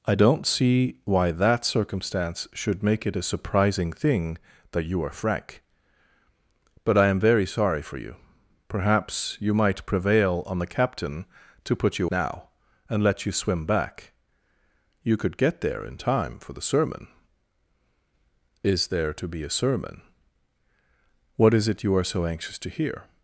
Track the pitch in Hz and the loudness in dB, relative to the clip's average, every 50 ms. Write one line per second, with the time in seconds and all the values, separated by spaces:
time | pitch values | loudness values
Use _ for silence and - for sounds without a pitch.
0 | _ - 104 98 104 113 160 139 - - - - 131 123 127 127 127 127 - _ | _ 0 4 6 6 6 6 4 0 -4 0 2 2 4 4 4 2 0 -2 _
1 | _ 104 98 92 90 87 82 82 95 110 120 120 - - - 113 101 - - 92 | _ 2 2 4 4 2 2 2 2 2 2 2 -2 -2 0 0 -2 0 -4 -8
2 | - - - 95 87 85 85 - - - - - - 107 98 95 101 104 110 107 | -6 -4 -4 -4 -4 -4 -6 -10 -14 -12 -12 -6 -2 -2 -2 0 2 0 0 2
3 | - 107 92 95 87 - - 90 - - - 101 98 101 95 - 87 82 - - | 0 -4 -4 -2 -4 -4 -4 -6 -6 0 2 4 4 4 2 0 -2 -4 -4 -2
4 | - 151 135 95 82 82 82 - _ - - _ _ - - 87 80 82 92 87 | 0 0 0 0 -2 -4 -6 -10 _ -20 -20 _ _ -4 -4 -4 -2 -2 -2 -2
5 | 76 69 - - - 110 101 71 - - - - _ _ _ _ _ _ _ _ | -2 -4 -6 -4 -2 -2 -2 -2 -6 -12 -20 -20 _ _ _ _ _ _ _ _
6 | _ _ _ _ _ _ _ _ _ _ _ _ _ _ _ - _ 113 107 104 | _ _ _ _ _ _ _ _ _ _ _ _ _ _ _ -4 _ 2 4 6
7 | 98 98 95 95 95 110 120 110 95 87 - 113 107 98 82 73 71 - - 67 | 6 6 4 4 4 4 4 4 2 0 0 0 0 0 0 -2 -6 -8 -10 -10
8 | 53 53 - - - _ _ _ _ _ _ _ _ _ - 101 92 104 107 104 | -10 -12 -14 -18 -20 _ _ _ _ _ _ _ _ _ -4 0 2 4 2 2
9 | - - - - - - - - 104 104 104 107 107 101 95 - - - 104 92 | 2 -2 -8 -8 -8 -8 -8 -4 -2 0 2 2 2 2 0 -2 -4 -2 -2 0
10 | 90 101 107 110 101 92 90 85 - - 95 87 87 - - - 127 123 - - | 2 4 4 4 4 2 0 -2 -4 -4 -4 -4 -4 -4 0 -2 -2 0 -2 -8
11 | 90 76 71 80 - _ _ - - - _ _ _ - 127 - - 104 - - | -8 -6 -6 -8 -10 _ _ -20 -20 -20 _ _ _ -4 -2 0 0 0 0 0
12 | 92 82 92 90 82 - - - - _ _ _ _ _ _ _ _ _ 117 104 | -2 0 0 -2 -2 -4 -6 -10 -16 _ _ _ _ _ _ _ _ _ -2 2
13 | 104 104 95 - - 107 92 - - - 92 82 78 80 107 98 - - _ - | 2 2 2 2 -4 -4 -4 -2 -2 -2 -2 -2 0 0 0 0 -2 -4 _ -20
14 | - - _ _ _ _ _ _ _ _ _ _ _ _ _ _ _ _ _ _ | -20 -20 _ _ _ _ _ _ _ _ _ _ _ _ _ _ _ _ _ _
15 | _ 113 110 104 - 90 - - - 170 170 - - 76 60 53 52 57 64 - | _ 0 0 0 0 -4 0 2 0 0 0 -2 -4 -4 -4 -4 -10 -10 -12 -6
16 | - 127 131 127 87 62 - - - - 65 - - - - 143 160 151 - - | -4 -2 -2 -2 -2 -6 -8 -12 -14 -14 -12 -10 -6 -2 0 0 0 0 -4 -12
17 | - - _ _ _ _ _ _ _ _ _ _ _ _ _ _ _ _ _ _ | -14 -20 _ _ _ _ _ _ _ _ _ _ _ _ _ _ _ _ _ _
18 | _ _ _ _ _ _ _ _ _ _ _ _ - 101 98 90 - - 95 85 | _ _ _ _ _ _ _ _ _ _ _ _ 0 0 2 0 0 -2 -2 -2
19 | 80 76 73 - - 87 87 80 76 71 - - 120 131 135 98 - 50 50 - | -2 -2 -4 -6 -8 -8 -6 -8 -6 -6 -4 -2 0 0 0 -2 -4 -8 -12 -16
20 | - _ _ _ _ _ _ _ _ _ _ _ _ _ _ _ _ _ _ _ | -20 _ _ _ _ _ _ _ _ _ _ _ _ _ _ _ _ _ _ _
21 | _ _ _ _ _ _ _ - 113 110 117 110 104 113 98 - - 104 95 92 | _ _ _ _ _ _ _ 6 6 6 6 6 2 0 -2 -2 0 0 2 2
22 | 90 - - 98 85 85 82 80 - - - - - 92 - - 156 139 - - | 0 0 -2 -2 -2 -2 -4 -6 -10 -12 -12 -10 -12 -10 -6 -4 -4 -4 -4 -10
23 | - _ _ _ | -14 _ _ _